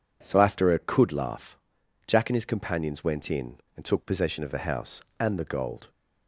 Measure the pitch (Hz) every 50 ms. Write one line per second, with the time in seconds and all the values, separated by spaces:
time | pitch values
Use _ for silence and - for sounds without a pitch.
0 | _ _ _ _ - - - 98 101 101 - - 92 90 85 82 _ - - -
1 | 123 90 78 71 67 60 55 - - - - _ _ _ _ _ _ _ _ _
2 | _ - - 110 113 - 123 117 - - 117 101 - - 87 82 80 78 73 -
3 | - 85 76 76 73 - 78 69 64 60 62 - _ _ _ - - - 104 -
4 | _ - 98 87 90 78 - - 76 71 71 71 - 87 69 60 53 - - -
5 | - _ _ _ 113 110 101 87 80 - - 69 65 60 58 - - - _ _
6 | _ _ _ _ _